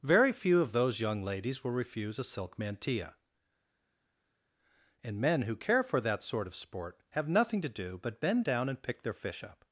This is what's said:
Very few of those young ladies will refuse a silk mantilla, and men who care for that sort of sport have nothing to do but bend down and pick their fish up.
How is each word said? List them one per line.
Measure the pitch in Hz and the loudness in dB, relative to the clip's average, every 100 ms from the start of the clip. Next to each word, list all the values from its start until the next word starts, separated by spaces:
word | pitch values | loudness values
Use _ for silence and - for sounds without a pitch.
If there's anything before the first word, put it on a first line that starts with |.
Very | 139 185 262 | 6 6 6
few | - 180 175 | 2 4 4
of | 135 | 4
those | 117 127 113 | 2 2 2
young | 110 107 | 0 0
ladies | 98 98 113 131 | -2 -2 -4 -4
will | 123 123 | -4 -2
refuse | 120 117 104 110 | -2 -4 -4 -4
a | |
silk | 127 - 92 - | -6 -6 -8 -6
mantilla, | 104 104 - 117 80 _ _ _ _ _ _ _ _ _ _ _ _ _ _ _ _ _ _ _ | -6 -4 -2 -4 -4 _ _ _ _ _ _ _ _ _ _ _ _ _ _ _ _ _ _ _
and | 120 101 | -8 0
men | 139 165 | 2 2
who | 113 110 | 0 -2
care | - 247 | 2 2
for | 247 135 | 4 0
that | 113 104 | 2 -2
sort | - 113 92 | -2 -4 -4
of | |
sport | - - 95 85 - _ | -8 -10 -8 -8 -10 _
have | 160 147 | -4 2
nothing | 180 240 208 | 2 2 -2
to | 156 | -4
do | 107 90 92 | -6 -6 -6
but | 117 110 | -8 -2
bend | 160 233 | 0 0
down | 214 123 131 | 2 0 0
and | 131 | -4
pick | - - | -6 -6
their | 120 101 | -6 -6
fish | 98 - | -8 -8
up. | 104 - _ | -14 -18 _